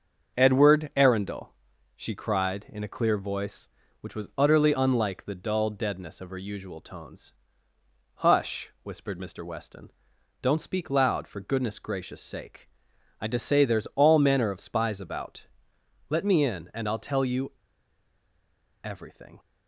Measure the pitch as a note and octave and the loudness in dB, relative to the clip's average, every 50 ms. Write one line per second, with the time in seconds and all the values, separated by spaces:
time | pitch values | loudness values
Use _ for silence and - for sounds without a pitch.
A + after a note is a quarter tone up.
0 | _ _ _ _ _ _ _ - C3 C3+ C3 C3 C#3+ D3 D3+ D3+ D3+ C#3+ _ C#3 | _ _ _ _ _ _ _ 4 4 6 8 8 8 8 8 6 2 -4 _ 4
1 | C#3 C3 A#2 G#2+ G2+ - D#2 - - - _ _ _ _ _ _ _ _ _ _ | 6 6 6 4 0 -2 -6 -8 -10 -14 _ _ _ _ _ _ _ _ _ _
2 | - - G2+ - - - G#2 F#2+ F#2 F#2+ F#2+ G2+ - - - G#2+ G#2 G2+ - - | -8 -8 -8 -6 -4 -2 0 0 0 0 -4 -6 -10 -12 -10 -8 -8 -8 -4 -2
3 | A#2+ A2+ G#2+ G#2 G2 G2+ G2 G2 G2+ G2+ - - - _ _ _ _ _ _ _ | 0 0 0 0 -2 -4 -2 -2 -4 -4 -8 -12 -18 _ _ _ _ _ _ _
4 | - A2 - A2 G#2 - _ - C#3 D3 D#3 D3+ D3 D3+ C#3+ C3 C3 C3 C3 A#2 | -14 -10 -8 -8 -10 -6 _ 2 4 4 6 6 6 4 4 2 2 2 2 2
5 | A2 G2+ F#2 - _ - G2 F2+ F#2 A2 G#2+ A2 A2 A2 G#2+ F#2+ A2+ G#2 F#2+ F2+ | 0 -2 -4 -6 _ -10 -10 -6 -4 -2 0 0 0 0 -2 -2 -4 -4 -4 -6
6 | F2+ E2 - - F#2+ F2 F#2+ F#2 F#2+ G2+ G2+ G2 F#2+ F#2+ E2 D#2+ _ - F#2+ E2+ | -8 -12 -10 -12 -12 -10 -10 -8 -8 -8 -8 -8 -8 -10 -12 -12 _ -12 -14 -14
7 | D#2+ C2+ - - - - _ _ _ _ _ _ _ _ _ _ _ _ _ _ | -14 -14 -16 -18 -20 -20 _ _ _ _ _ _ _ _ _ _ _ _ _ _
8 | _ _ _ - - E3+ E3 G2+ - - - - - - _ _ _ G#2 F#2+ - | _ _ _ 0 4 4 4 4 2 -4 -10 -10 -12 -14 _ _ _ -12 -12 -10
9 | _ G#2+ F#2+ F2 F#2 F2+ - - E2+ E2+ E2 D#2 - - - - - - _ _ | _ -8 -8 -6 -8 -10 -10 -10 -10 -8 -8 -10 -10 -14 -16 -18 -18 -20 _ _
10 | _ _ _ _ _ _ _ _ - B2 D3 D#3+ - - - F#3 E3 - C#3 C#3 | _ _ _ _ _ _ _ _ 0 0 0 0 -2 -4 -6 -6 -4 0 0 2
11 | C3 A#2+ F#2 D#2 D2+ - - G#2 F#2 - C#3 C3+ C3 A2 - - - - G2+ F#2+ | 2 2 2 -2 -4 -8 -12 -12 -4 -2 0 0 0 -2 -4 -6 -6 -6 -6 -6
12 | F#2 - E2+ - - - - F2+ C#2 - _ - - _ _ _ _ _ _ _ | -6 -10 -12 -12 -10 -8 -8 -10 -10 -12 _ -20 -20 _ _ _ _ _ _ _
13 | _ _ _ _ G#2+ A2 A#2 A#2+ - - D3 C#3+ C#3+ A#2 A2+ A2 G#2+ - _ - | _ _ _ _ -4 -2 -2 -2 0 2 4 4 6 4 4 0 0 -2 _ 4
14 | C#3+ D#3 D#3+ D3+ C#3+ C#3 C3+ C3 A#2+ G#2 G2 - - - - A2 A2+ A2+ G#2+ G2 | 6 6 8 6 6 4 4 2 2 0 -2 -6 -10 -4 -2 0 0 0 -2 -6
15 | F#2+ D#2 D#2+ D2+ C2+ - _ - - _ _ _ _ _ _ _ _ _ _ _ | -8 -8 -8 -8 -8 -10 _ -20 -20 _ _ _ _ _ _ _ _ _ _ _
16 | _ _ D3 E3+ F#3+ G3+ F#3+ D#3 D3 B2+ G2+ F2 F2 - - A2+ A2 G#2+ A2 A2 | _ _ -4 -2 2 4 4 4 4 2 0 -4 -8 -10 -8 -4 -2 -2 -2 -4
17 | - - C#3+ C3+ C3+ B2+ B2 B2+ C3+ - _ _ _ _ _ _ _ _ _ _ | -4 -2 0 0 2 2 0 0 -2 -4 _ _ _ _ _ _ _ _ _ _
18 | _ _ _ _ _ _ _ _ _ _ _ _ _ _ _ _ - A2 G2+ - | _ _ _ _ _ _ _ _ _ _ _ _ _ _ _ _ -10 -10 -10 -10
19 | D#2+ D#2 - _ - E2 D#2+ - _ _ _ _ _ | -12 -16 -16 _ -18 -18 -18 -20 _ _ _ _ _